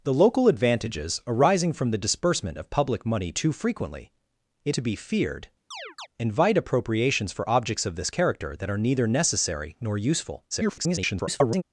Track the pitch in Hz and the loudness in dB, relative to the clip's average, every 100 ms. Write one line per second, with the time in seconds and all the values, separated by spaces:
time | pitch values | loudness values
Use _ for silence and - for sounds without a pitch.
0 | 139 131 208 262 254 123 120 120 113 - | 0 6 6 6 4 6 2 2 -2 -6
1 | 78 - - 117 147 196 170 - 127 110 | -4 -6 -2 4 4 4 0 0 0 0
2 | 104 - 175 160 90 76 - - 139 107 | -2 0 0 0 -4 -8 -2 0 0 0
3 | 113 113 87 - 156 - 233 - 85 71 | 0 -2 -2 0 -2 0 -4 -2 -6 -8
4 | - _ _ _ _ _ 143 143 117 101 | -14 _ _ _ _ _ -4 -2 -2 -4
5 | - 214 151 69 - _ _ - 508 - | -2 -2 0 -4 -14 _ _ -14 -14 -16
6 | - - 117 107 190 190 - 127 113 110 | -20 -4 -2 2 4 2 2 -2 0 0
7 | 127 - 101 - - 123 113 110 104 85 | 0 0 -4 -6 0 0 0 -4 -4 -4
8 | 85 - 175 98 73 73 92 101 117 131 | -6 0 0 -2 -8 -6 -4 -2 0 2
9 | 113 127 165 131 - 76 76 - 110 104 | 2 2 0 0 -2 -4 -8 -6 -4 -2
10 | 113 165 - - _ - 110 - 165 180 | 0 -2 -4 -12 _ -2 -2 -2 -2 -2
11 | - 95 92 - 110 120 - | -2 -2 -4 0 0 0 -2